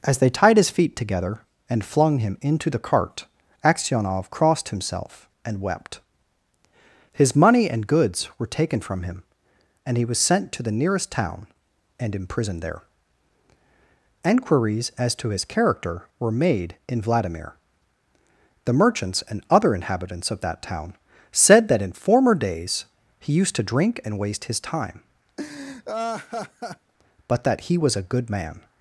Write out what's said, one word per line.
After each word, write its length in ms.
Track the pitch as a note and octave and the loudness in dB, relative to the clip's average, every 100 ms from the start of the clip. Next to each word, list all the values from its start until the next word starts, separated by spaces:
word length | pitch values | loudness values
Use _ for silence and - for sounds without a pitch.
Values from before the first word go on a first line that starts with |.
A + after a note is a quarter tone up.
As 140 | - C3 | 0 4
they 140 | C3 | 2
tied 260 | - G#3 A3 | 6 6 6
his 140 | F3+ | 4
feet 240 | - E3+ | 2 0
together 460 | - G#2+ F#2 F2+ G#2+ _ _ _ | -2 -4 -2 -2 -6 _ _ _
and 160 | A#2+ | -4
flung 340 | - - D#3 C#3+ | -2 2 2 2
him 180 | G#2 - | -2 -4
into 280 | C#3+ D#3 - | -2 -2 -2
the 100 | A#2 | -4
cart, 460 | - A2+ F2+ - - _ _ _ | 0 0 0 -10 -20 _ _ _
Aksionov 680 | D3+ E3+ - B2 G2 F#2+ F#2+ | 2 2 -2 -2 -2 -4 -6
crossed 400 | - D#3+ D#3+ - | 0 0 0 -4
himself 600 | G2+ - F2+ - - _ _ | -8 -6 -8 -10 -20 _ _
and 160 | - G2+ | -10 -8
wept. 380 | G2 E2+ - - _ _ _ _ _ _ _ _ _ _ _ | -6 -8 -12 -20 _ _ _ _ _ _ _ _ _ _ _
His 220 | - C3+ | 2 4
money 340 | C#3+ F#3+ A#3+ G#3+ | 6 6 6 2
and 160 | A#2 | -2
goods 420 | G#2 D#3 A#2+ - - _ | 0 2 2 -2 -12 _
were 80 | A2 | -8
taken 320 | - - A#2 | -2 -2 -2
from 220 | - F#2+ | -4 -8
him, 200 | F2+ F#2 _ _ _ _ _ _ | -6 -10 _ _ _ _ _ _
and 120 | - A#2+ | -4 -2
he 80 | |
was 120 | A#2 A#2+ | 0 0
sent 340 | - F#3 F#3 | 2 0 0
to 100 | - | -8
the 80 | A2+ | -4
nearest 400 | G#2+ E3 G3 - | -2 0 -2 -4
town 340 | - F2+ - - _ _ _ _ _ | -4 -4 -6 -18 _ _ _ _ _
and 160 | A#2 | -6
imprisoned 480 | G2+ F2+ - G#2 F2 | -6 -6 -6 -4 -6
there. 180 | E2 D#2 _ _ _ _ _ _ _ _ _ _ _ _ _ _ | -8 -10 _ _ _ _ _ _ _ _ _ _ _ _ _ _
Enquiries 680 | E3+ B3 - C#3+ A2+ G#2+ B2 - | 0 0 4 2 2 0 -4 -2
as 160 | B2 | -4
to 140 | - A2+ | -2 -4
his 160 | G2 | -4
character 640 | - - A3+ - F2 F2 - _ | -2 2 2 0 -4 -8 -12 _
were 120 | A#2 | -2
made 440 | A2+ F3 A2+ E2+ - - | 0 0 0 -4 -12 -6
in 120 | A#2+ | -4
Vladimir. 540 | G#2+ A#2 G2 E2 D2+ _ _ _ _ _ _ _ _ _ _ _ | 0 0 0 -8 -14 _ _ _ _ _ _ _ _ _ _ _
The 80 | - | -2
merchants 500 | B2+ A3+ A#3 F#2 F#2 - | 4 4 2 -6 -6 -8
and 140 | G#2 _ | -12 _
other 260 | E3+ F3 | 4 4
inhabitants 560 | G2 E2+ F#2 F2+ F2+ - | 0 -4 -6 -6 -8 -6
of 100 | G#2+ | -4
that 200 | F2+ E2 | -6 -6
town 320 | - E2+ D#2 - _ _ _ | -8 -10 -10 -16 _ _ _
said 360 | - - G#3+ A3 | 2 8 8 8
that 140 | A2+ | 0
in 100 | F#2+ | 0
former 420 | - - A#3+ B3+ | -6 2 4 6
days 520 | F#3+ G2+ E2 F2+ - - _ _ _ | 2 0 -4 -6 -8 -10 _ _ _
he 140 | - | -2
used 220 | D3+ F#3+ | 0 0
to 80 | - | -2
drink 380 | G2+ B2 G#3 A#3 | -2 0 0 -2
and 160 | A2 G#2 | -6 -4
waste 260 | G#2 G#2 | -4 -6
his 140 | - A#2 | -6 -8
time, 420 | - D#3+ F#2+ - _ _ _ - D4+ D4 C#4 C4 - A3 A3+ A3 - A3+ G3 _ A3 E3+ _ _ _ _ - | -6 -6 -6 -10 _ _ _ -14 -14 -12 -14 -14 -10 -8 -6 -8 -10 -12 -12 _ -16 -16 _ _ _ _ -4
but 160 | B2 | -2
that 180 | C3+ G#2+ | 0 -4
he 160 | - F3 | -2 0
was 180 | D3 G2+ | 2 0
a 60 | |
good 280 | F#2 B2 A2+ | -2 -4 -2
man. 320 | G2+ D#2+ D#2 _ _ | -6 -6 -12 _ _